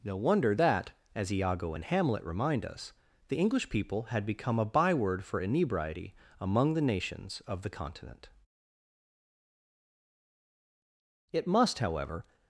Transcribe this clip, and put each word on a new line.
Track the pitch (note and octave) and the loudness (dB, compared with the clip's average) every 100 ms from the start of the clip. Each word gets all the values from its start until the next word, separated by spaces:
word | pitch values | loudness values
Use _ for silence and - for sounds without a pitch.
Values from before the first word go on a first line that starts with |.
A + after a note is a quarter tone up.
No | G#2 | -6
wonder | F#2+ B2+ G#3 B2 | -2 2 4 4
that, | G#2 E3 F#2+ - - _ | 4 4 4 -2 -16 _
as | A2+ F#2+ | -6 -2
Iago | G2 F#2 F2+ F2 | 0 2 0 -2
and | D#2+ | -6
Hamlet | E2+ F3+ E3 G#2+ | -2 0 2 0
remind | E2 F2 C#3+ C3+ F2 | -4 -2 0 0 -2
us, | - - - _ _ _ | -10 -16 -18 _ _ _
the | C#3 | 0
English | G#3 C4 - | 2 2 0
people | A2 - G2+ | -2 0 -4
had | A#2 A#2 G#2 | -2 -2 -2
become | G#2 - A2+ | -4 0 0
a | A2 | 2
byword | D3 F3+ D#3+ G2 F#2 | 4 4 2 2 -2
for | F#2+ G2 | -4 -4
inebriety | F#2 D3 E3 F2+ D#2 E2 F#2+ - - - | 0 0 2 0 -2 -6 -12 -16 -20 -6
among | G2 G#2+ D3 | 0 2 4
the | D#3+ | 2
nations | C#3+ F#2+ - - G2+ - - | 2 0 -2 -10 -12 -14 -8
of | G2 | -6
the | G2 | -6
continent. | - D2 - - - - - _ _ _ _ _ _ _ _ _ _ _ _ _ _ _ _ _ _ _ _ _ _ _ _ _ _ _ _ _ | -6 -8 -8 -16 -16 -20 -20 _ _ _ _ _ _ _ _ _ _ _ _ _ _ _ _ _ _ _ _ _ _ _ _ _ _ _ _ _
It | E3 F3 | -4 2
must, | G#3 A#3+ - | 4 4 2
however | G#2 D#2+ C#2+ E2 - _ | 0 0 -4 -6 -10 _